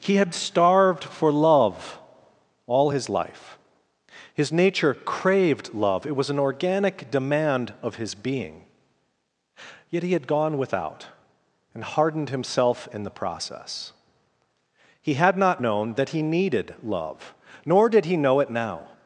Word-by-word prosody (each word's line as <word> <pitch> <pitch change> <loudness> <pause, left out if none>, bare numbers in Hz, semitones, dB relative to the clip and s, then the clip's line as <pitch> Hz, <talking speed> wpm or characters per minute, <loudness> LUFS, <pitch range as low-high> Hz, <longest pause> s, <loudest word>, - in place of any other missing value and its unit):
He 200 - +1
had 200 -3 +2
starved 190 -1 +4
for 155 -3 0
love 145 - +3 0.7
all 135 +5 +3
his 140 -4 -3
life. - - -6 0.8
His 150 -2 -1
nature 185 +4 +3
craved 185 -10 0
love. 100 +2 -1
It 150 -1 -5
was 140 +1 -1
an 145 - -2
organic 185 +7 -1
demand 135 -4 -1
of 120 - -6
his 110 -4 -7
being. 115 -7 -7 1.3
Yet 170 0 -3
he 180 +1 -2
had 170 - -1
gone 155 0 0
without, 130 -2 -5 0.7
and 115 - -12
hardened 155 +2 -1
himself 125 -2 -1
in 105 -1 -9
the 100 - -9
process. - - -8 1.1
He 150 - -2
had 180 +6 +4
not 185 -9 +2
known 110 -1 -2
that 135 -1 -1
he 160 - -2
needed 170 +5 -1
love. - - -7 0.3
Nor 200 +9 +5
did 220 -3 +4
he 180 +2 0
know 135 -2 +3
it 140 -4 0
now. 115 -4 -5
150 Hz, 140 wpm, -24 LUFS, 125-180 Hz, 1.3 s, Nor